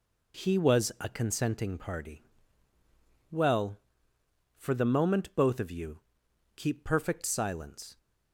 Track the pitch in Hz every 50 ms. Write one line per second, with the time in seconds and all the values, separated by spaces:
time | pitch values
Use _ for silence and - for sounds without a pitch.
0 | _ _ _ _ _ _ - - - 190 190 190 165 139 123 123 110 - - _
1 | - - - - 120 107 - - 123 117 110 - 113 98 92 87 - - 92 80
2 | 73 78 76 76 _ _ _ _ _ _ _ _ _ _ _ _ _ _ _ _
3 | _ _ _ _ _ _ 160 160 160 143 123 110 104 101 101 - _ _ _ _
4 | _ _ _ _ _ _ _ _ _ _ _ _ - - 131 120 123 117 127 143
5 | 160 180 196 196 185 - _ - 139 131 123 - 104 85 87 85 82 78 78 78
6 | _ _ _ _ _ _ _ _ _ _ _ - - 147 143 - _ - 156 156
7 | - - 165 - - - - - 110 101 92 80 76 71 67 - - - - _
8 | _ _ _ _ _ _